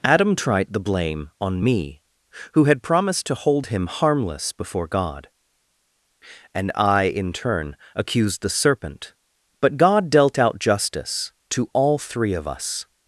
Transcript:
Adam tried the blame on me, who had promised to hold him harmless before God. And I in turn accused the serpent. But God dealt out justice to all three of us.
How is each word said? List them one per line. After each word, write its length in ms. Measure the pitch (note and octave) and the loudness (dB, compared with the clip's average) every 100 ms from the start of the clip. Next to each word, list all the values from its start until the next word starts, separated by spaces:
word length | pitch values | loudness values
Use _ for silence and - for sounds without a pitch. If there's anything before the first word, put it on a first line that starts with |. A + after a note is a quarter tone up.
Adam 320 | C3+ E3 G3+ | 4 2 2
tried 380 | F#3+ - G2 G2 | 0 0 0 0
the 60 | G#2 | -4
blame 500 | F#2+ F#2+ E2 D#2 D2+ _ | -2 -2 -2 -4 -10 _
on 260 | G2 F#2 | -4 0
me, 380 | A2+ A2+ D2 D2+ _ _ _ - - | 0 0 -4 -12 _ _ _ -20 -2
who 120 | D#3+ | 2
had 180 | C#3+ C3+ | 4 2
promised 440 | - E3+ G3 F3+ - | 2 0 0 -4 -6
to 80 | |
hold 320 | B2+ - C#3+ C3 | -2 0 0 -2
him 200 | G#2 F2+ | -4 -4
harmless 640 | - D#3 D3 G2 D2 - | 0 0 0 -2 -6 -10
before 340 | - G2+ F#2 E2 | -8 -6 -6 -2
God. 420 | G2 F2 C#2 - _ _ _ _ _ _ _ _ _ - - - | -2 -4 -8 -18 _ _ _ _ _ _ _ _ _ -20 -20 -8
And 160 | - F#2+ | -4 -2
I 300 | - G2+ G2+ | 0 4 4
in 280 | F#2+ G2+ F#2 | 2 0 -4
turn 420 | E2+ B2+ F#2+ D2+ C#2+ - | -4 -2 -2 -4 -12 -2
accused 480 | - G#2+ A#2+ G#2+ - | 0 2 2 2 0
the 80 | F#2+ | -4
serpent. 640 | - D3 C3+ D#2 C2+ - _ _ _ _ _ | 2 2 2 -4 -12 -18 _ _ _ _ _
But 180 | C#3 C#3 | 0 4
God 320 | F3 G#3 E3+ | 4 4 4
dealt 280 | D3 C#3+ - | 4 4 4
out 200 | A#2 - | 0 2
justice 760 | A2+ G2+ - D#2 - - - _ _ | 0 0 0 -6 -8 -8 -10 _ _
to 200 | - A#2+ | -4 -2
all 240 | B2+ C#3 D3 | 0 2 0
three 360 | - A#2+ A2 | -2 -2 -2
of 140 | F2 D2+ | -2 -4
us. 380 | C2+ - - - _ | -8 -8 -10 -12 _